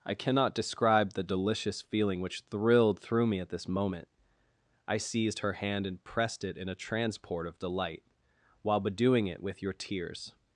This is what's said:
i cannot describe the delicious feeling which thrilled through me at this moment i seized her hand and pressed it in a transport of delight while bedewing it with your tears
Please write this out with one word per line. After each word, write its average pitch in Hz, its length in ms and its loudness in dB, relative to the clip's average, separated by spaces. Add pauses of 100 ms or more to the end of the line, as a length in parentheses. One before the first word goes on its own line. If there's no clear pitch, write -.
i - 80 -4
cannot 127 420 2
describe 110 580 4
the 98 100 -2
delicious 95 580 0
feeling 101 400 0
which - 280 -6
thrilled 110 500 4
through 117 280 0
me 101 120 2
at 90 100 -8
this - 180 -8
moment 92 400 -2 (800)
i 107 100 0
seized 110 420 -2
her 101 140 -2
hand 101 320 -4
and 92 180 -8
pressed - 400 -4
it 95 140 -6
in 92 100 -8
a 92 80 -6
transport 107 720 -4
of 82 120 -12
delight 90 440 -4 (580)
while 104 180 2
bedewing 107 480 4
it 87 140 -6
with 92 200 -6
your 98 120 -4
tears - 600 -8 (220)